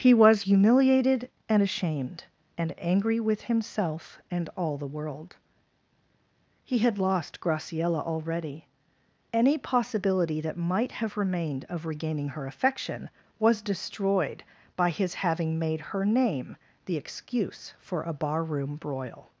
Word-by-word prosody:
He 250 -1 +9
was 220 -3 +8
humiliated 255 +5 +6 0.2
and 215 -2 +5
ashamed, 175 -7 -2 0.3
and 170 0 -2
angry 200 +6 +2
with 215 -2 0
himself 210 -8 -2
and 175 -2 -2
all 165 -5 -1
the 140 -1 -7
world. 150 +2 -8 1.3
He 250 -3 +1
had 230 -2 +3
lost 190 -4 -1
Graciella 165 0 -1
already; 160 -1 -4 0.7
any 255 +6 +4
possibility 195 -10 0
that 155 +1 -4
might 185 +8 0
have 215 -2 -3
remained 170 -8 -2
of 170 -2 -5
regaining 155 -2 -3
her 140 0 -7
affection, 260 - -1 0.3
was 220 0 +4
destroyed 195 -3 -1 0.3
by 180 -1 +3
his 175 +2 -1
having 160 -3 0
made 160 -1 -3
her 195 0 -1
name 210 - +1 0.3
the 175 -4 -1
excuse 220 - -5
for 175 -5 -4
a 165 - -4
barroom 150 -1 -2
broil. 135 -5 -7
175 Hz, 130 wpm, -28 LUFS, 155-215 Hz, 1.3 s, He